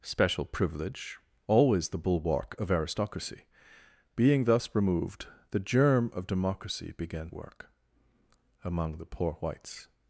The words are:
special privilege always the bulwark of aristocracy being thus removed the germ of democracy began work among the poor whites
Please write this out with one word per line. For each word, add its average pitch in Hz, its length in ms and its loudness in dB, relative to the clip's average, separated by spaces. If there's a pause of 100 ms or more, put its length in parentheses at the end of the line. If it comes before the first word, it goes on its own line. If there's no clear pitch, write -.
special - 420 0
privilege 82 720 -4 (260)
always 110 440 4
the - 80 -6
bulwark 82 600 0
of 92 120 -2
aristocracy - 760 -4 (720)
being 131 300 4
thus 120 280 4
removed 92 540 0 (240)
the 104 80 0
germ 123 560 4
of 92 100 -6
democracy 92 680 -4
began 82 380 -8
work - 400 -16 (920)
among 82 360 -4
the 82 80 -12
poor 82 340 -4
whites - 460 -8 (240)